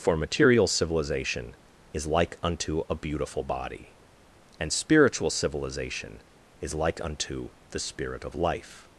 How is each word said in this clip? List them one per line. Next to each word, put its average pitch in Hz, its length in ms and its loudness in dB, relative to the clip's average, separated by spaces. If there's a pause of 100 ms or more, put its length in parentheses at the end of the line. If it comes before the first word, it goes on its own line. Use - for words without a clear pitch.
For 85 160 4
material 113 480 6
civilization 71 880 -2 (380)
is 78 140 -4
like 82 340 2
unto 82 480 -2
a 85 60 0
beautiful 73 480 -4
body 65 500 -6 (640)
and 80 140 -4
spiritual 143 560 4
civilization 67 960 -4 (360)
is 73 140 -6
like 78 300 0
unto 67 480 -6 (180)
the - 100 -6
spirit 64 440 -8
of - 120 -10
life. - 540 -4 (100)